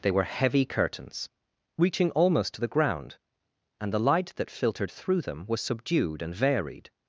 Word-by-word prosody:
They 100 - +2
were 95 +1 +3
heavy 135 +6 +2
curtains, - - -3 0.5
reaching 175 0 +3
almost 155 - +3
to - - -12
the 120 - +1
ground, 140 - 0 0.6
and 105 -1 -4
the 105 - +2
light 155 +10 +2
that - - -4
filtered - - -2
through 185 -2 -1
them 80 - -8
was 115 -1 -1
subdued 115 - -1
and 85 +1 -5
varied. 115 - 0
125 Hz, 170 wpm, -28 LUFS, 100-160 Hz, 0.6 s, were